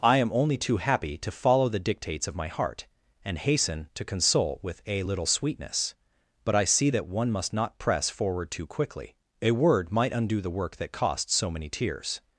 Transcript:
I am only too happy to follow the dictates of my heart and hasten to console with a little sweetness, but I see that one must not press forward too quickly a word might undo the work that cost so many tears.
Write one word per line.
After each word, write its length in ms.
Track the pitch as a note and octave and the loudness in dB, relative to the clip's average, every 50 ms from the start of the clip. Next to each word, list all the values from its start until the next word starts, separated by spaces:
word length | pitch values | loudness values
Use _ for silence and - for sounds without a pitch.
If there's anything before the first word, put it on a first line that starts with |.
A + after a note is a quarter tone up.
| - | 6
I 140 | A#2 B2+ | 6 6
am 160 | C3+ B2 A2 A2 | 6 4 2 2
only 240 | A#2+ C#3+ D#3 C#3+ | 2 2 2 2
too 200 | B2+ - - A#2+ | 0 0 0 0
happy 400 | F#2 - C#3 C3 - - D2+ D2 - | 2 2 2 2 2 0 -6 -6 -6
to 120 | - - | -6 -8
follow 380 | - - - B2+ B2+ C3+ C3 B2 | -8 0 4 4 6 6 4 2
the 100 | G#2+ G2+ | 0 0
dictates 480 | F2+ A2+ G#2 - - - D#2+ D2 - | 0 0 -2 -2 -4 -6 -4 -4 -4
of 80 | G2+ D2+ | -6 -4
my 120 | - D#2 | -4 -6
heart 400 | E2 - - A#2+ C#2 - - - _ _ _ _ _ _ _ - | -4 -2 -2 -4 -4 -4 -8 -18 _ _ _ _ _ _ _ -6
and 140 | G2+ F#2 | -6 -6
hasten 520 | D#2 - C#3 D3+ C#3+ - - D#2+ D#2+ D#2 - _ | -2 2 2 2 2 2 -2 -2 -6 -8 -10 _
to 100 | - - | -10 -6
console 560 | - G2+ F#2 - - - D3+ F#2+ D2+ C#2 - - | -6 -4 0 0 2 2 2 2 0 -2 -4 -6
with 180 | F#2 E2 - _ | -8 -8 -8 _
a 160 | - G2+ G2 | -4 -2 -2
little 240 | F#2+ F2+ G2 F2+ E2 | -2 -2 -2 -2 0
sweetness, 680 | - - - C#3 D3 - - C2+ - - - - - - _ _ _ _ _ _ _ _ _ _ | -2 -2 0 -2 -4 -4 -6 -10 -6 -4 -4 -4 -4 -8 _ _ _ _ _ _ _ _ _ _
but 120 | A2+ G#2 | 2 2
I 80 | G#2 G2+ | 2 4
see 260 | - - - C#3 C#3+ | 4 2 2 2 2
that 140 | B2+ G#2+ D2+ | 2 0 -2
one 240 | E2+ F2+ G#2+ A#2+ B2 | -2 -2 -2 0 0
must 200 | A2 F#2+ F2+ - | 0 -2 -2 -4
not 260 | - A2 A2+ - _ | -2 -2 -2 -4 _
press 320 | _ - A#2+ F#2+ D2+ - - | _ 0 0 2 2 0 -4
forward 400 | - - A2 F#2+ F2+ F2+ F2 D#2+ | -4 -2 -2 0 0 -2 -4 -6
too 160 | - - E2 | -6 -8 -8
quickly 500 | - - - D3 - - D2 A#1+ - _ _ _ _ _ _ | -8 -4 -4 -4 -4 -4 -12 -12 -12 _ _ _ _ _ _
a 100 | A2+ A2+ | 2 2
word 400 | A#2 A#2 D3+ F3 C#3 G2 F2 D#2+ | 2 4 6 6 6 4 2 0
might 200 | G2+ A2+ B2 C3 | 0 0 0 2
undo 300 | - A#2+ A#2 G2+ G#2+ G#2 | 0 -2 0 0 0 0
the 80 | F2+ F2+ | 0 -2
work 260 | E2+ G2 F#2 E2 - | -2 -2 -2 -4 -4
that 160 | - E2+ - | -8 -8 -8
cost 400 | - - - F2+ D2 - - - | -4 0 0 0 0 -2 -4 -2
so 180 | - - A2+ F2+ | -2 -2 0 -2
many 200 | E2 D#2+ D#2+ D2+ | -4 -4 -6 -8
tears. 500 | - - B2+ F#2+ C#2 - - - - - _ _ _ | -4 -4 -2 -4 -4 -4 -8 -10 -10 -10 _ _ _